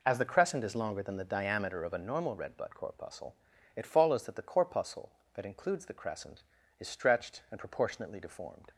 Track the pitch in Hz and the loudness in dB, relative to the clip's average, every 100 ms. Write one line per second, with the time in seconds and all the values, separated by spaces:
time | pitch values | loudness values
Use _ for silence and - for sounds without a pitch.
0 | - 123 120 - 175 143 110 117 110 101 | 4 2 4 6 6 4 -2 -2 -2 -2
1 | 101 98 95 101 101 104 98 90 85 87 | -4 -4 -2 0 2 2 0 -2 -2 -4
2 | 92 151 165 98 73 - - - - - | -2 -2 -2 -4 -6 -6 -10 -8 -10 -8
3 | - - - - _ _ _ - - 156 | -12 -10 -14 -16 _ _ _ -10 4 6
4 | 160 131 - - - 185 175 107 - - | 6 4 -2 -10 0 2 2 0 -2 -8
5 | - _ _ - 98 104 180 190 - - | -14 _ _ -10 -10 -6 -4 -4 -6 -8
6 | 85 76 76 80 _ _ _ _ - - | -6 -6 -12 -18 _ _ _ _ -12 2
7 | 131 120 - - _ 101 95 - 117 - | 4 4 2 -16 _ -12 -8 0 0 0
8 | 90 98 87 - 87 - 101 | -10 -10 -12 -12 -12 -12 -20